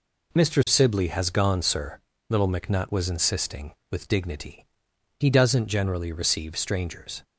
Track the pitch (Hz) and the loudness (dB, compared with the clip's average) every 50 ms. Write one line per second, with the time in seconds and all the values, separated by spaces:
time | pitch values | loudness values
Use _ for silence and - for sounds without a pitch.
0 | _ _ _ _ _ _ _ 165 165 - - 147 127 - - - 135 120 104 98 | _ _ _ _ _ _ _ 2 2 4 4 2 2 2 4 4 4 4 4 0
1 | 90 85 - 92 92 90 - 104 98 98 95 90 87 - - 80 71 71 - - | -2 0 -2 -2 -2 0 2 2 2 2 2 0 0 -2 -4 -4 -6 -8 -12 -16
2 | _ _ _ _ _ _ 113 104 101 95 90 87 - - 101 92 95 - 104 95 | _ _ _ _ _ _ 0 2 2 2 0 -2 -2 -2 -2 -2 0 0 -2 -2
3 | 87 90 87 82 - - - 90 - - - 73 73 76 - _ _ _ - - | -2 -2 -2 -2 -2 -2 -2 -2 -4 -6 -8 -10 -12 -14 -16 _ _ _ -8 -8
4 | - - 107 98 87 90 76 71 - 76 - - _ _ _ _ _ _ _ _ | -2 0 0 0 0 -4 -8 -8 -10 -14 -16 -20 _ _ _ _ _ _ _ _
5 | _ _ _ _ 143 143 123 131 127 120 123 123 110 98 107 104 98 95 90 90 | _ _ _ _ 0 4 6 6 6 6 2 0 0 0 0 0 0 0 -2 -2
6 | 87 85 80 80 85 - - - 78 80 78 - - - 104 92 90 85 - - | -4 -6 -6 -4 -2 -2 -2 -2 -6 -8 -8 -8 -4 -4 -2 -4 -4 -6 -8 -12
7 | - - - - - _ _ | -14 -16 -16 -16 -16 _ _